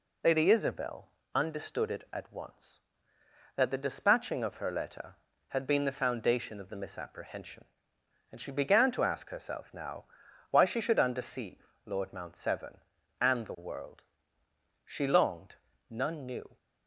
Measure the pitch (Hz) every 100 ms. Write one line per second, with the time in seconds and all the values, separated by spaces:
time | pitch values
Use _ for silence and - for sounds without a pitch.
0 | _ _ 165 160 165 220 151 90 67 -
1 | - _ _ 131 160 151 - - 107 101
2 | - - - 101 82 _ - - _ _
3 | _ _ _ _ - - 127 135 139 -
4 | 196 233 - 143 110 - 98 87 78 -
5 | 85 - _ _ _ 135 135 143 143 -
6 | 127 120 120 120 - 104 95 101 98 -
7 | 76 - 82 104 95 - - _ _ _
8 | _ _ _ 113 - 135 139 208 262 -
9 | 104 82 - 82 - 64 - 87 73 78
10 | - - - - _ 139 185 240 - 196
11 | 127 123 - - 104 - _ _ - 98
12 | 95 95 87 - 113 90 73 - _ _
13 | _ _ 127 127 107 90 87 71 71 -
14 | _ _ _ _ _ _ _ _ - -
15 | 139 170 127 85 92 - _ _ _ 113
16 | 143 160 127 120 - - _ _